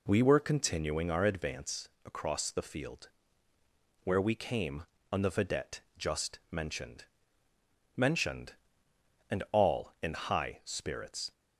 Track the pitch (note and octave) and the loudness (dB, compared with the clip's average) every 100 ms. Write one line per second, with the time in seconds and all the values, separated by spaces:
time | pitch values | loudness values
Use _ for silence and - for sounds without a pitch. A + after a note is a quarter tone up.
0 | - G2+ B2+ D3 - D3 - E2+ D2+ D#2 | 4 4 8 6 4 0 0 -2 0 0
1 | F2 E2 G2+ F#2 D2 C2 D#2 - - _ | 0 2 2 0 -4 -6 -8 -8 -10 _
2 | - - D#2+ D2 - - - D#2 B1+ A#1 | -14 -6 -4 -4 -2 -4 -6 -8 -8 -12
3 | - _ _ _ _ _ _ _ _ _ | -20 _ _ _ _ _ _ _ _ _
4 | - F#2 G2 A2+ - A#2+ D#2+ D2 - _ | 2 4 4 0 -2 -2 -2 -4 -10 _
5 | _ G2 G2 G2 G2 D2 - - _ - | _ 0 2 2 0 -2 -4 -14 _ -6
6 | D#2+ D2+ - - _ E2 D#2+ - A#1+ - | -2 -2 -4 -10 _ -6 -4 -6 -10 -14
7 | - _ _ _ _ _ _ _ _ - | -20 _ _ _ _ _ _ _ _ 0
8 | B2+ E3 - C2 A#1 - _ _ _ _ | 2 2 -2 -4 -14 -20 _ _ _ _
9 | _ _ _ G2+ - G#2+ F#2+ B1 - _ | _ _ _ -4 2 6 6 4 -6 _
10 | E2+ D#2 - F#2 C2+ - - - D#2 C2 | -6 -4 -2 0 -2 -8 -10 -8 -6 -6
11 | G#2 - - _ _ | -8 -10 -10 _ _